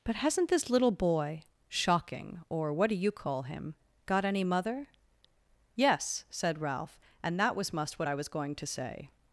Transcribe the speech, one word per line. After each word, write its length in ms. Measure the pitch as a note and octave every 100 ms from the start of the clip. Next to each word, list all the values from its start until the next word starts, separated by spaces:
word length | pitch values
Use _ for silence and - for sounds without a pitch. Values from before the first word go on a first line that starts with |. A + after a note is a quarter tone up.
But 120 | -
hasn't 340 | A3 D4 F#4 F4
this 200 | F4+ -
little 220 | B3 B3
boy 520 | F#3+ F3+ D#3+ D3 D#3+ - _ _
Shocking, 680 | - - F3 - - - E3+ -
or 240 | D#3+ D#3
what 160 | D3 G#3+
do 60 |
you 160 | G3 G3+
call 320 | - D3+ C3+
him? 320 | C3 - D3+ - _ _
got 200 | - G3
any 180 | G3 G3
mother?" 440 | F#3 F3+ G#3+ B3+ C#4+ _ _ _ _ _ _ _ _
"Yes," 520 | - B3+ D#3 - - -
said 300 | - F3 D#3
Ralph, 400 | D3+ C3 D#3 - - _
"and 160 | - F3
that 160 | A3+
was 160 | - G3
must 260 | E3 D3+ -
what 120 | D3+
I 80 |
was 120 | C#3+ D3
going 280 | D#3+ C#3+
to 100 | D3
say." 460 | D3 - B2 - C#3 _ _